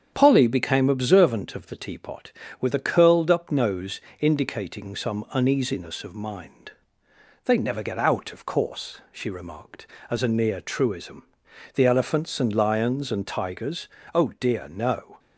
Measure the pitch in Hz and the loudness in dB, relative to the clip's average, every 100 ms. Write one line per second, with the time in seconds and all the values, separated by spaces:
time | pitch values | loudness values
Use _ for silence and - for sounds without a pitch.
0 | _ - 285 208 120 127 - 135 131 135 | _ 4 6 8 6 2 2 2 2 2
1 | 127 190 160 113 95 98 - 92 - 85 | 4 6 6 2 -6 -12 -12 -12 -10 -10
2 | - - - - - - 127 135 - - | -12 -14 -18 -20 -20 -4 -2 -2 0 4
3 | 170 170 160 175 - 139 113 92 95 - | 6 6 2 0 0 0 0 0 -6 -10
4 | - - 151 147 139 - 95 - 98 98 | -16 -2 0 0 -2 -4 -8 -10 -10 -8
5 | 117 104 - 131 127 139 127 104 80 - | -6 -6 -4 0 2 2 -2 -6 -8 -12
6 | 95 101 107 98 76 _ - _ _ _ | -12 -10 -10 -10 -14 _ -20 _ _ _
7 | _ _ _ _ - 233 107 104 104 98 | _ _ _ _ 0 0 0 -4 -6 -2
8 | 139 117 - - - 156 110 - - - | 0 0 -4 -14 -2 -2 -2 -6 -14 -18
9 | _ - 113 90 87 78 - - - - | _ -10 -8 -8 -12 -14 -18 -20 -20 -20
10 | - 117 120 113 113 92 - - 127 90 | -8 -2 0 2 0 -2 -8 0 0 -2
11 | - - _ _ _ - - - 127 127 | -12 -18 _ _ _ -20 -8 2 4 4
12 | - 156 165 - 123 104 107 110 117 135 | 2 -2 -2 -2 0 2 2 2 0 -2
13 | 139 104 92 - 92 92 117 170 - - | -4 -4 -4 -6 -6 -6 -8 -8 -14 -20
14 | - 170 135 - 127 113 71 90 123 101 | -2 0 0 0 -2 -2 -6 -4 -2 -2
15 | - - _ | -6 -20 _